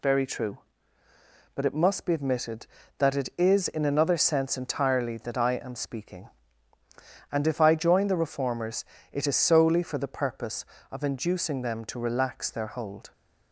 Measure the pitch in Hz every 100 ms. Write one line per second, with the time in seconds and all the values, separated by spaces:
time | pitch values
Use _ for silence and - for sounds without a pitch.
0 | 139 139 135 - 110 107 _ _ _ _
1 | _ _ _ _ _ - 135 156 180 190
2 | - 160 135 123 - 113 - - - _
3 | 139 139 131 - 180 202 185 156 147 143
4 | 160 170 - 143 135 - 127 - 135 127
5 | 120 113 120 120 120 127 127 123 - 113
6 | - 90 95 _ _ _ _ _ _ -
7 | - - - 143 147 147 156 160 170 185
8 | 202 180 160 - 127 117 113 - - -
9 | _ - 143 135 - 165 160 170 170 139
10 | 131 - 139 - 113 - - - _ 120
11 | 143 135 170 180 - 135 123 113 113 127
12 | 117 123 131 - - 120 107 - 107 101
13 | - _ _ _ _